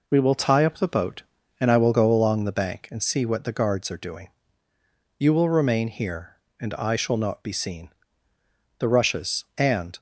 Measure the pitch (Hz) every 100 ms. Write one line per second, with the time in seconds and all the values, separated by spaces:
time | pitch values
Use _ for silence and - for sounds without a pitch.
0 | _ 143 131 135 - 139 160 - 180 107
1 | 90 - _ _ _ _ 123 120 117 117
2 | 110 113 110 110 104 101 95 - - 113
3 | - 143 117 110 - 107 110 98 - 85
4 | 87 82 90 _ _ _ _ _ _ _
5 | _ _ 143 156 170 165 135 113 113 -
6 | 104 85 87 _ _ _ 113 - 110 113
7 | - 117 107 - 107 98 101 85 82 _
8 | _ _ _ _ _ _ _ _ 117 123
9 | 113 87 - - - - 139 110 87 -